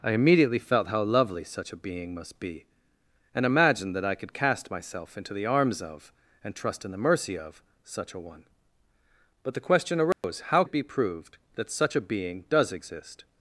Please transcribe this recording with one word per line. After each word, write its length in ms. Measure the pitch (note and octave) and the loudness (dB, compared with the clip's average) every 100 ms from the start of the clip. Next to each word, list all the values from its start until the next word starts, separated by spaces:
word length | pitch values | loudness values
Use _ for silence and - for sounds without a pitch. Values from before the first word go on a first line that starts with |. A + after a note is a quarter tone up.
I 100 | - | 2
immediately 440 | A2 C#3+ F3 C#3 A#2+ | 4 8 8 6 2
felt 300 | - A#2+ F2 | 2 2 2
how 160 | A2 | 0
lovely 400 | G#2 B2 A#2+ F2 | 4 4 2 -2
such 280 | D#2+ - E2+ | -8 -10 -10
a 60 | E2+ | -10
being 380 | G2 F2+ F2 | -8 -8 -8
must 240 | F2 D#2+ - | -10 -12 -10
be, 260 | F#2+ D#2+ _ _ _ _ _ _ _ | -10 -10 _ _ _ _ _ _ _
and 100 | B2+ | -4
imagined 500 | B2+ C#3 E3 A2 F#2+ | 0 4 4 4 -2
that 100 | F#2 | -2
I 100 | G2 | -2
could 180 | F#2+ G#2+ | -4 -8
cast 380 | - C#3 B2 - | -2 0 0 -4
myself 440 | F#2 - F2+ E2 | -10 -8 -12 -10
into 180 | - F#2 | -14 -10
the 120 | G2+ | -6
arms 340 | G#2+ C#3 C3+ G#2 | 0 2 2 0
of, 320 | E2+ D2+ - _ _ _ | -8 -12 -20 _ _ _
and 120 | A2 | -12
trust 280 | - A#2 - | -6 -6 -6
in 80 | G2+ | -10
the 60 | F#2+ | -2
mercy 400 | C3 F3 - F2 | 0 0 0 -8
of, 240 | D#2 - _ _ | -10 -16 _ _
such 320 | - - F2 | -12 -10 -8
a 40 | F#2+ | -12
one. 260 | E2+ D#2 _ _ _ _ _ _ _ _ _ _ | -14 -16 _ _ _ _ _ _ _ _ _ _
But 100 | C3 | -6
the 60 | C3 | -6
question 400 | - F3+ - E3+ | 4 4 4 0
arose, 400 | D#3+ - F2+ - - | 2 0 -2 -6 2
How 160 | E3 | 2
it 80 | F#3 | 4
be 140 | D3+ | -2
proved 540 | - - G#2+ E2 - - _ - | -2 0 0 -2 -12 -20 _ -8
that 140 | G#2+ | -6
such 260 | - D3+ C#3+ | 0 0 0
a 40 | |
being 440 | G2+ G#2+ F2+ F#2 - | -2 -4 -4 -8 2
does 240 | D#3 B2+ | 2 2
exist? 520 | F2+ - E2 - - - _ | -4 -10 -14 -14 -20 -20 _